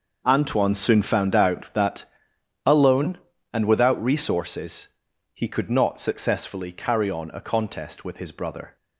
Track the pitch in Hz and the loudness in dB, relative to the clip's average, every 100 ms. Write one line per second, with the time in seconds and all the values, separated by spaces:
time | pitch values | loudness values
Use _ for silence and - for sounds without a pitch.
0 | _ _ - 139 143 107 101 98 - 110 | _ _ 2 2 2 0 2 2 4 2
1 | 101 110 98 107 95 92 - 110 101 - | 2 0 2 2 2 0 -6 -2 0 -2
2 | - _ _ _ _ _ - 151 135 131 | -12 _ _ _ _ _ 2 4 6 4
3 | 156 185 _ _ _ 113 107 110 123 131 | 0 -6 _ _ _ -2 2 4 4 2
4 | 117 139 - 87 82 - 82 - - _ | 0 0 0 -2 -2 -8 -6 -8 -10 _
5 | _ _ _ _ 117 - 92 123 113 - | _ _ _ _ -4 -4 -2 0 0 0
6 | - - - 98 - 95 92 90 - 113 | -4 0 0 0 -4 -8 -10 -6 -2 0
7 | 101 82 82 - - 113 110 - 76 - | 0 -4 -8 -12 -4 -2 -2 -8 -10 -8
8 | 90 - 85 - 82 76 71 _ _ | -10 -8 -12 -6 -8 -8 -16 _ _